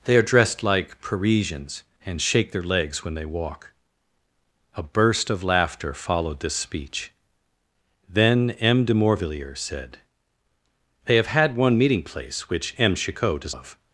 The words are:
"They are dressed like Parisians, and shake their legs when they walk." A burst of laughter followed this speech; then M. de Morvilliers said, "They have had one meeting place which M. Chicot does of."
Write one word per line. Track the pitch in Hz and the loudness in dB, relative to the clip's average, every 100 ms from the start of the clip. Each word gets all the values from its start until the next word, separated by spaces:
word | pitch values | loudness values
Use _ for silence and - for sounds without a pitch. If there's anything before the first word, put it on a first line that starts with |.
"They | - 123 | 6 4
are | |
dressed | 110 123 110 - | 6 4 4 0
like | 107 95 87 - | 0 0 0 -14
Parisians, | - 101 104 110 87 73 71 - _ _ | -8 -2 2 2 0 -6 -10 -16 _ _
and | - 82 | -10 -4
shake | - 120 107 | 0 0 0
their | 98 | -6
legs | 87 92 78 71 | -2 -2 -2 -6
when | 85 | -8
they | 78 | -8
walk." | 78 82 78 76 - _ _ _ _ _ _ _ _ _ _ | -6 -6 -8 -10 -20 _ _ _ _ _ _ _ _ _ _
A | - | -12
burst | 78 110 113 107 - | -4 2 2 2 -4
of | 101 | -4
laughter | 92 90 85 - 78 | 2 2 2 -4 -10
followed | 71 - 85 82 71 | -8 -2 -2 -2 -6
this | 80 | -6
speech; | - - 80 67 - - _ _ _ _ _ _ _ _ _ _ | -6 -6 -10 -8 -10 -12 _ _ _ _ _ _ _ _ _ _
then | 95 110 123 120 | 2 4 4 0
M. | - 113 123 | 0 2 2
de | 117 | 2
Morvilliers | 110 107 107 85 76 69 67 | 2 4 2 -2 -6 -10 -10
said, | - 71 65 - _ _ _ _ _ _ _ _ _ _ | -10 -10 -12 -20 _ _ _ _ _ _ _ _ _ _
"They | - 117 | 2 2
have | 107 | 2
had | 151 156 | 0 0
one | 120 127 113 | 2 2 4
meeting | 139 110 | 4 0
place | 76 - 69 - - | -4 -12 -10 -12 -6
which | 85 - - | -6 -6 0
M. | 110 | 2
Chicot | 90 - - 110 76 | 2 -6 -2 -2 -2
does | - | -6
of." | - - - _ | -12 -16 -20 _